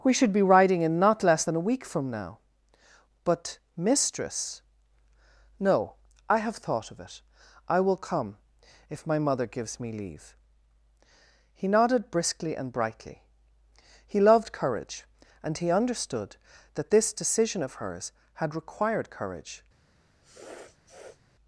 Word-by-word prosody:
We 260 - +5
should 250 -5 +4
be 205 - +4
riding 190 -2 +7
in 160 0 +1
not 215 +4 +5
less 165 -5 +5
than 170 - -1
a 165 +4 -2
week 255 +3 0
from 140 -7 -5
now. 105 -7 -9 0.9
But, 170 -1 -1 0.2
mistress"" 225 +11 0 1.0
No, - - +1 0.3
I - - +5
have 225 0 -4
thought - - -5
of - - -19
it. - - -17 0.4
I 175 +2 +3
will 190 0 +2
come, 140 - -5 0.5
if 150 - -12
my 155 -1 +1
mother 135 -5 0
gives 115 +2 -9
me 115 -2 -8
leave." 95 - -13 1.2
He - - -6
nodded 235 +3 +3
briskly 170 -1 -2
and 130 -2 -8
brightly. 110 -2 -6 0.8
He 205 - -1
loved 220 +2 +7
courage, - - -5 0.4
and 155 0 -5
he 175 +1 -2
understood 235 +6 -2 0.4
that - - -7
this 215 0 +5
decision 220 +2 +1
of 130 - -7
hers 95 -4 -9 0.3
had 160 -1 -4
required 210 +7 -3
courage. - - -11
175 Hz, 135 wpm, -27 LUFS, 145-215 Hz, 1.2 s, riding